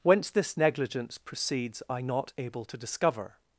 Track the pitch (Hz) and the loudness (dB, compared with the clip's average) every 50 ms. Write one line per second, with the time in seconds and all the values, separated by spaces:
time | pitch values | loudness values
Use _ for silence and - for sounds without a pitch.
0 | _ 170 190 208 180 - _ 208 175 - - 170 156 160 139 147 135 117 - 131 | _ 8 6 6 4 0 _ 0 0 0 0 4 2 4 4 2 -4 -2 -2 -6
1 | 120 - - - _ - - - - - 143 131 120 117 107 - - - 127 123 | -6 -6 -12 -16 _ -12 -8 -6 -4 -2 -2 -2 -2 -4 -8 -12 -6 -6 -4 -4
2 | 127 127 127 131 - - _ - 123 120 120 123 113 - - 117 117 - - - | -2 0 -2 -2 -2 -4 _ -8 -8 -6 -8 -8 -10 -10 -12 -12 -10 -10 -2 2
3 | 170 165 131 110 98 - _ _ _ _ _ | 2 2 2 2 -10 -10 _ _ _ _ _